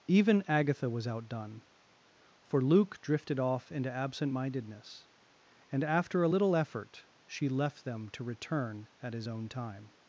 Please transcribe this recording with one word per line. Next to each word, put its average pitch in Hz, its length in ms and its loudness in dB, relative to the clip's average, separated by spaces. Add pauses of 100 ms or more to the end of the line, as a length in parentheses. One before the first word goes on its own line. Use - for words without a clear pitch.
Even 202 400 6
Agatha 147 420 2
was 117 180 -4
outdone, 113 540 -8 (800)
for 139 200 0
Luke 180 400 4
drifted 143 380 -2
off 127 320 -2
into 135 200 -4
absent 135 420 -4
mindedness, 127 760 -6 (640)
and 139 120 0
after 170 400 2
a 165 60 4
little 190 280 4
effort 120 500 -2 (220)
she - 220 -2
left 139 340 -2
them 110 300 -8
to - 100 -10
return 117 640 -6 (160)
at 123 100 -8
his 113 160 -6
own 113 220 -6
time. 107 420 -10 (180)